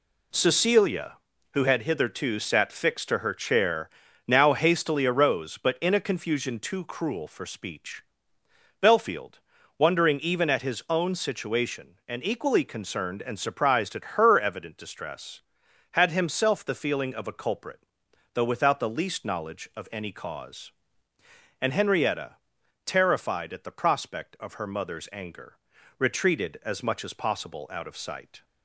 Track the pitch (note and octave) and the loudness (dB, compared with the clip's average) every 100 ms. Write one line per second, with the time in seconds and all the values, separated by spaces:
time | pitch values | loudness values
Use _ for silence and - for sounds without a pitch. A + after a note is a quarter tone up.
0 | _ _ _ - F3 D#3 A3+ A#3 F#3+ F2 | _ _ _ 2 2 4 6 6 6 0
1 | - - _ _ _ C#3+ C3 B2 A2+ D3+ | -8 -16 _ _ _ 0 4 2 2 0
2 | A#2+ - C3+ G#2+ - A2 G2+ - E3 - | 0 0 -4 -2 2 2 2 0 -2 -2
3 | - A2 G#2+ F#2+ - A#2+ F#2+ E2 D#2+ _ | -4 -2 -2 -6 2 2 2 -2 -6 _
4 | _ _ - C3 D3 A#2+ D#3+ E3+ - D3 | _ _ 2 6 6 4 2 2 0 0
5 | C3 B2 C#3+ F#2+ D#2+ - C3 B2+ E3+ G3+ | 0 4 2 2 -6 -2 -2 0 0 0
6 | - F#3 E3+ D3 C3+ A#2 - F#3+ F3 - | 0 -4 -2 -2 -2 -6 -6 -8 -8 -6
7 | A2+ F#2+ D2+ - E2+ - G2+ D2+ - - | -4 -4 -8 -10 -12 -10 -12 -12 -14 -14
8 | _ _ _ _ _ _ _ _ G#3 A3+ | _ _ _ _ _ _ _ _ 6 6
9 | - D#2+ B1+ _ _ _ _ _ D#3 F3+ | 2 -8 -10 _ _ _ _ _ 4 6
10 | E3 C#3+ E3 F3 E3 C3 C3+ A2 - E3 | 4 2 -2 0 2 0 -2 -6 -2 0
11 | F3+ F3+ - B2 A2 A#2 A#2+ - C#2 _ | 0 -4 -6 -6 -2 -2 -2 -6 -16 _
12 | - B2 D#3+ A#3+ C#4+ A3 - A#2 F#2+ G#2+ | -12 -6 -4 -2 2 2 0 -8 -6 -4
13 | F2+ G2 B2+ G#2 A2+ - C#3+ B2 G#2 - | -4 -6 -8 -6 -8 0 2 2 0 -8
14 | - - A3+ F#3+ G#2 F2+ E2 - - - | -6 4 6 6 2 -4 -14 -16 -16 -12
15 | D#2 C#2 - - _ _ _ _ _ - | -12 -10 -14 -18 _ _ _ _ _ 2
16 | F3+ E3+ E3+ - A3 G3+ - C3+ D3 C#3 | 2 2 -2 2 2 2 -4 -4 -2 -2
17 | C3 A2 G#2+ - A#2+ G2 D#2+ - _ _ | -2 -4 -8 -6 -4 -4 -8 -16 _ _
18 | _ _ _ - A#2+ A#2+ C#3+ C#3+ A2+ A#2 | _ _ _ -2 0 4 2 2 -2 -2
19 | F#3 - G#2+ F2+ D#2+ D#2 - - G2 A2 | -4 -4 -4 -4 -4 -12 -12 -12 -10 -8
20 | G#2+ - F2 D2 C2 - - _ _ _ | -8 -8 -10 -10 -12 -16 -18 _ _ _
21 | _ _ _ - _ _ C3 D3+ G#3 F#3+ | _ _ _ -20 _ _ 0 2 4 4
22 | A#2+ E2 C2 _ _ _ _ _ - F#3 | 2 0 -6 _ _ _ _ _ 0 2
23 | F#3 C#3+ - F2+ E2+ F2+ - - E3+ D3+ | 4 2 0 -6 -6 -10 -12 0 0 2
24 | - E2+ - - G#2 - G#2 G2+ F2+ E2 | -2 -10 -10 -12 -12 -8 -4 -4 -4 -6
25 | - G2+ F2 - B1+ _ _ _ - _ | -10 -10 -12 -12 -20 _ _ _ -20 _
26 | C3 - F#3 D#3+ - - A2+ G2 A#2 G#2 | -2 0 0 0 -4 -6 -8 -4 -4 -4
27 | F#2+ - A2+ G2+ F2 D#2 C#2+ F2+ D#2+ - | -8 -6 -4 -4 -8 -12 -10 -10 -10 -12
28 | - C#2 - - _ _ | -10 -12 -14 -20 _ _